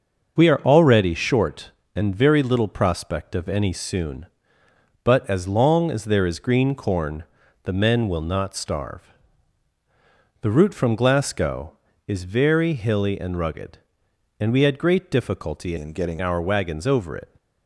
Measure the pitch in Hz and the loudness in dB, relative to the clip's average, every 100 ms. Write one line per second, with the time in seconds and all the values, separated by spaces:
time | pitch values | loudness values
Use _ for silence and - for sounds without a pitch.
0 | _ _ _ - 165 139 127 151 156 113 | _ _ _ 4 4 4 6 6 8 6
1 | 92 80 - 123 82 - - _ _ - | 4 -2 0 0 0 -4 -20 _ _ -4
2 | 104 95 139 151 127 120 104 - 98 87 | -4 2 4 4 2 0 0 0 -2 -2
3 | - 78 - 92 87 101 101 85 - 95 | -6 -8 -6 -8 -4 -2 0 -2 -6 -4
4 | 80 67 85 _ _ _ _ _ _ _ | -4 -8 -16 _ _ _ _ _ _ _
5 | 113 127 - 95 90 104 135 165 170 110 | 0 0 0 -4 -2 2 2 2 0 -4
6 | 107 101 90 82 - 123 135 139 - 87 | 0 0 0 -2 0 2 0 -2 -2 -2
7 | 76 78 - _ _ _ - 92 107 120 | -2 -8 -14 _ _ _ -6 0 0 2
8 | 110 82 80 95 98 - - 80 65 - | 0 -2 -2 -4 -4 -8 -6 -6 -6 -14
9 | _ _ _ _ _ _ _ _ _ _ | _ _ _ _ _ _ _ _ _ _
10 | _ _ _ _ 110 117 208 - 123 110 | _ _ _ _ 0 4 4 2 -2 2
11 | 123 139 - - 80 65 73 _ _ _ | 2 2 0 -4 -4 -4 -12 _ _ _
12 | - 98 90 113 147 160 165 143 110 104 | -8 -8 -4 0 2 2 0 -2 -2 0
13 | 101 101 90 87 82 - - - _ _ | 0 -4 -6 -4 -4 -6 -14 -18 _ _
14 | _ _ _ _ 107 127 143 139 170 185 | _ _ _ _ 0 2 2 2 0 0
15 | - 127 - 98 82 76 90 82 76 80 | 0 -2 -2 -6 -6 -8 -6 -8 -8 -6
16 | 87 80 90 87 85 101 85 78 98 135 | -6 -4 -2 -2 0 -2 -2 -4 -2 -2
17 | 85 52 - _ _ _ | -2 -12 -14 _ _ _